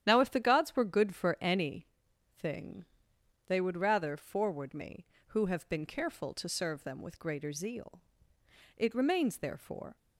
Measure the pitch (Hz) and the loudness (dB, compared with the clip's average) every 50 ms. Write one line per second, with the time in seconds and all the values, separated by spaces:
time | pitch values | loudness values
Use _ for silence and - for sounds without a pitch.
0 | _ 208 220 247 269 - - 254 220 247 254 302 330 - - 269 240 190 - 202 | _ 6 6 6 6 4 2 2 4 6 4 4 4 2 0 0 0 2 4 2
1 | 214 202 180 - - 175 160 - 185 180 180 196 165 143 - 175 - _ _ _ | 2 2 0 0 0 0 0 2 0 0 2 2 0 -2 -4 -8 -14 _ _ _
2 | _ _ _ _ _ _ _ - - 160 143 - - - - 190 170 _ _ _ | _ _ _ _ _ _ _ -6 -6 -6 -6 -6 -10 -12 -14 -14 -16 _ _ _
3 | _ _ _ _ _ _ _ _ _ - 185 185 185 185 170 170 185 202 214 202 | _ _ _ _ _ _ _ _ _ -2 0 0 0 0 -2 0 2 2 2 2
4 | 165 147 147 151 - - - 196 214 208 165 143 139 135 - - - - - - | 2 -2 -4 -6 -10 -6 -2 0 0 0 -2 -4 -8 -8 -8 -10 -10 -10 -14 -16
5 | - _ _ _ _ _ - 220 214 180 185 160 - _ 175 156 151 - - - | -18 _ _ _ _ _ 0 0 2 2 0 -2 -2 _ -4 -4 -4 -6 -4 -4
6 | 320 330 - - 156 131 - - - 170 - - 185 165 156 139 - 147 131 - | -4 -4 -4 -6 -8 -8 -6 -8 -6 -6 -4 -2 -2 -2 -2 -4 -6 -8 -8 -8
7 | - 175 - - - 165 151 143 147 147 147 147 175 220 247 - - - - 175 | -10 -12 -12 -6 -4 -4 -4 -2 -4 -6 -6 -4 -6 -6 -6 -8 -12 -14 -18 -20
8 | _ _ _ _ _ _ _ _ _ _ - - - - _ - 226 226 - 240 | _ _ _ _ _ _ _ _ _ _ -20 -20 -20 -20 _ -2 -2 0 2 2
9 | 262 302 370 359 311 226 - - - 143 - - - - - - - - - _ | 4 4 4 4 4 2 0 -2 -6 -6 -6 -8 -10 -10 -10 -10 -10 -12 -14 _
10 | _ _ _ | _ _ _